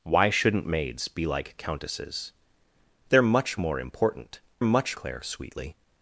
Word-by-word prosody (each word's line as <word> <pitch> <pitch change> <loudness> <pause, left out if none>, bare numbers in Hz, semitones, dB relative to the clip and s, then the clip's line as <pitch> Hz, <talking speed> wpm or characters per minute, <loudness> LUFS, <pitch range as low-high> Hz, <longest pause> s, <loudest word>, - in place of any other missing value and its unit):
"Why 100 +4 +5
shouldn't 105 -1 +3
maids 75 -7 -2
be 80 - -5
like 70 -3 -4
countesses? - - -6 0.8
They're 130 - +9
much 125 +3 +3
more 80 -4 -2
important," 65 0 -3 0.2
much 125 +3 +2
Claire - - -9
sweetly. - - -9
100 Hz, 130 wpm, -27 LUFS, 80-120 Hz, 0.8 s, They're